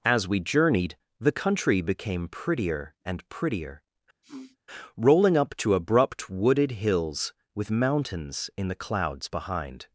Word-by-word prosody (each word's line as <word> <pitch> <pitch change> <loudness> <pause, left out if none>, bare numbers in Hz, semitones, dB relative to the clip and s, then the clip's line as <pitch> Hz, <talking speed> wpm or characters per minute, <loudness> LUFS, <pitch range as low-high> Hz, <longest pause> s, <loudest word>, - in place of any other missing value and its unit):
As 115 -4 +4
we 100 +1 +1
journeyed 95 - +2 0.2
the 150 +6 +4
country 195 - +1
became 90 -1 -4
prettier 80 - -3
and 90 -1 -6
prettier, - - -5 1.1
rolling 160 - +6
up 140 -1 +1
to 105 -3 +3
abrupt 110 +9 +2
wooded 130 +9 +2
hills 90 - -1 0.2
with 105 +1 -5
mountains 110 - -1
in 100 -1 -4
the 95 0 -6
clouds - - -3
behind. 80 -9 -7
100 Hz, 125 wpm, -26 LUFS, 90-135 Hz, 1.1 s, rolling